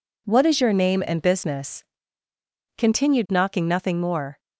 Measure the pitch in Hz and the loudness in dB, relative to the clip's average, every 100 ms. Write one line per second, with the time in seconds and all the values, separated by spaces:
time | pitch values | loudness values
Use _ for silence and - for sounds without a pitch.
0 | _ _ - 233 311 294 240 196 185 190 | _ _ 0 2 4 2 2 2 2 0
1 | - 165 180 185 165 139 143 - _ _ | -2 0 0 0 -4 -8 -10 -16 _ _
2 | _ _ _ _ _ _ _ - 226 220 | _ _ _ _ _ _ _ -2 0 2
3 | 294 269 202 185 190 - 165 180 185 175 | 2 0 0 0 0 -2 -2 -2 -2 -2
4 | 175 165 143 - _ | -2 -4 -6 -12 _